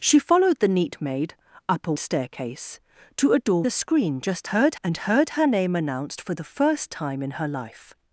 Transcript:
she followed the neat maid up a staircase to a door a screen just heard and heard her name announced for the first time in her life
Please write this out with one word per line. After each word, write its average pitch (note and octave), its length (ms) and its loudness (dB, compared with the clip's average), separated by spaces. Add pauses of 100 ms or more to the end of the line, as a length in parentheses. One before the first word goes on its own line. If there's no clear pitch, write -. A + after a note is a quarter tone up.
she - 140 4
followed F4 420 4
the F#3+ 140 4
neat F3+ 260 0
maid C#3+ 360 -4 (340)
up E3 160 -2
a E3 120 -2
staircase - 800 -6 (360)
to F#3+ 160 4
a C#4+ 80 4
door F3 260 2
a - 60 0
screen E3+ 500 0
just - 280 -6
heard B3 320 2
and E3+ 220 -4
heard B3+ 320 2
her D#4 100 2
name F#3 300 2
announced D3 460 -4
for F3 120 -6
the D#3 140 -8
first G3 420 -2
time C#3 320 -6
in C#3 100 -4
her D3+ 160 -4
life B2+ 460 -8 (180)